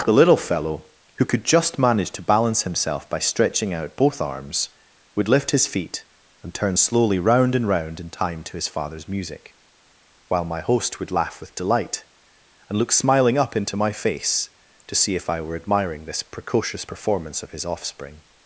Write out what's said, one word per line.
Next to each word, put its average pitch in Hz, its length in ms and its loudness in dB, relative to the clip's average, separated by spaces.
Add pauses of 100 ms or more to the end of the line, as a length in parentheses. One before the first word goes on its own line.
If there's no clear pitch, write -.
The 110 100 4
little 156 240 8
fellow, 78 480 -2 (340)
who 131 60 4
could 117 180 0
just - 340 2
manage 117 360 4
to 87 100 -12
balance 110 400 2
himself 80 440 -4
by 80 120 -4
stretching - 520 0
out 80 260 -6
both 143 220 2
arms, 69 500 -4 (460)
would 101 120 0
lift 139 240 2
his 139 160 2
feet - 380 -6 (360)
and 85 140 -12
turn 95 220 0
slowly 110 440 2
round 123 340 4
and 123 140 0
round 80 320 -2
in 82 100 -10
time 87 360 -4
to - 80 -12
his 85 160 -6
father's 78 400 -8
music, 95 480 -8 (720)
while 87 160 0
my 82 160 -6
host - 400 0
would 92 100 -6
laugh 82 300 -2
with - 140 -18
delight, 92 500 -2 (640)
and 104 100 -2
look 117 140 0
smiling 131 440 4
up 135 200 0
into 101 180 -4
my 104 160 0
face - 580 -4 (380)
to - 80 -8
see 95 220 2
if - 120 -4
I 82 120 -2
were 80 160 -6
admiring 87 480 -2
this 82 180 -6
precocious - 640 -4
performance 90 600 -4
of - 100 -16
his 80 120 -10
offspring. 80 560 -8 (240)